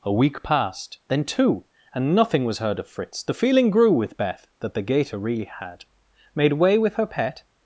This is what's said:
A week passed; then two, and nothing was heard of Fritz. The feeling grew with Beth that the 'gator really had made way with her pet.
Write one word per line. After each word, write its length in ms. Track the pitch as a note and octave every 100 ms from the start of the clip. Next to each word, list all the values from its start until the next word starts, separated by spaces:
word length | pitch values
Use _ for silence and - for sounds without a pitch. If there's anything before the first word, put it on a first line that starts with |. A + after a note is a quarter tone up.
A 80 | G2+
week 300 | G#2 C#3 C#3+
passed; 580 | - D3 G2+ - - - _
then 140 | C#3
two, 420 | D3 - C4 F#2+ _ _ _
and 220 | C3 C3
nothing 280 | F#3+ A3+ D3
was 140 | A#2+ G#2
heard 220 | A2+ F#2+
of 80 | -
Fritz. 340 | - F2+ -
The 120 | -
feeling 360 | - A#3+ C4 A#3+
grew 220 | G3 A#3
with 260 | C#3+ G#2 -
Beth 300 | G2 - _ _
that 120 | A2
the 80 | A2+
'gator 380 | G2+ C#3 C#3 G#2
really 260 | A2 A#2 G2+ -
had 260 | F2+ F2 - _ _ _ _
made 200 | D3+ D3
way 240 | C#3+ F3+ G#3+
with 180 | A3
her 100 | G#3+
pet. 380 | G#3+ - A2+ - _ _